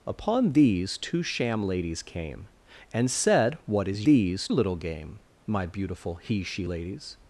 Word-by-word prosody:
Upon 225 0 0
these 100 -11 +4
two 170 - -3
sham 120 -9 -1
ladies 90 -3 -3
came, 80 -7 -10 0.5
And 120 +3 +1
said 200 +2 +4
what 105 -2 0
is 100 +2 -4
these 100 -10 +4
little 95 -5 +1
game, 80 +4 -9 0.3
My 100 -4 -2
beautiful 90 -1 -7
he 100 +2 -3
she 90 0 -5
ladies. 85 +2 -8
95 Hz, 150 wpm, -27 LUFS, 90-115 Hz, 0.5 s, these